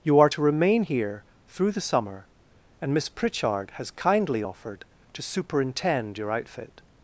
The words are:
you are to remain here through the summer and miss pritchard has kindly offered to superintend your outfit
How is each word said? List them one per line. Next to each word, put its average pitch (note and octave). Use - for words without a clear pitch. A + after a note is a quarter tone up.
you D3
are D3
to D3+
remain E3+
here G#2+
through G3
the G3+
summer G2+
and C3+
miss D3+
pritchard G#2
has B2+
kindly E3+
offered G2+
to -
superintend C3
your G#2+
outfit A2+